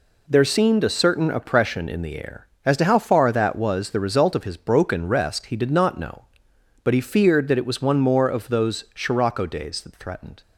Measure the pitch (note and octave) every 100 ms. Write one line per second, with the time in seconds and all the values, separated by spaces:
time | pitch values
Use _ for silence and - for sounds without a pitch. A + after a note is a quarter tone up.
0 | _ _ _ C#3+ C#3 - A3 A3 B2 -
1 | E3+ E3+ D#3+ A#2 - B2 A2 - E2 E2+
2 | D#2+ D2 - - _ _ C3 C#3+ E3+ A#3
3 | - F3 B2+ A2+ G#2 - A2 F#2+ G2+ G#2+
4 | G2 B2 E3+ A#2 F#2+ E2+ - B2 F3 F2
5 | E2+ B2 D#2 - - A2+ A#2+ D#3+ F#3 -
6 | D#2 - _ _ _ _ _ _ - B2+
7 | B2+ G#3+ G3 D3+ C#3 B2+ B2 B2 C3+ C#3+
8 | C3 C3 C3 B2 - A#2 A2+ G#2 - -
9 | - B2 A#2+ - F#2 D#2 D2+ - D#2 _
10 | - F#2 - E2+ _